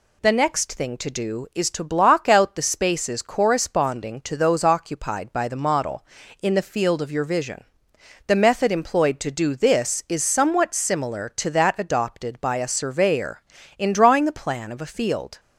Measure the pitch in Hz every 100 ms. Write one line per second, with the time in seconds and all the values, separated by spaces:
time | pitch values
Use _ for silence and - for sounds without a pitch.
0 | _ _ 214 226 311 - - - 127 120
1 | 139 131 113 113 131 - 170 - 160 160
2 | 202 320 - 311 294 - - - 185 170
3 | - 120 - - 208 240 - 170 139 123
4 | 110 123 - 147 160 165 165 170 - 143
5 | - 104 92 120 120 131 147 147 131 -
6 | _ - - - 202 190 - 214 180 165
7 | 143 151 147 175 131 - _ _ _ _
8 | - - - 196 214 247 247 175 156 180
9 | 151 135 147 139 160 135 254 147 120 -
10 | - 170 - - 294 349 339 - - 180
11 | 123 110 110 - 170 156 170 - 180 127
12 | 117 _ 120 123 131 127 127 - 135 139
13 | 196 139 78 - _ - - - 202 196
14 | 233 277 302 302 - 127 110 123 156 -
15 | 226 117 65 - _